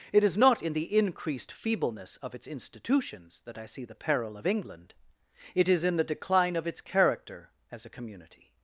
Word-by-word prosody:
It 210 - +6
is 205 -2 +5
not 255 -3 +6
in 165 -2 -2
the 160 +7 -1
increased 175 -9 0
feebleness 120 - -3
of - - -10
its - - -3
institutions 230 - -2
that 115 -1 -13
I 110 - -11
see 130 +1 0
the 110 -2 -18
peril 120 -9 -1
of 105 - -5
England; 175 - -4 0.6
it 180 0 +3
is 180 -3 +5
in 180 -1 +1
the 160 0 +1
decline 180 +3 +2
of 165 -1 -2
its 170 - -1
character - - 0 0.2
as 115 -1 -5
a 115 - -14
community. 100 -10 -15
160 Hz, 195 wpm, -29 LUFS, 115-190 Hz, 0.6 s, It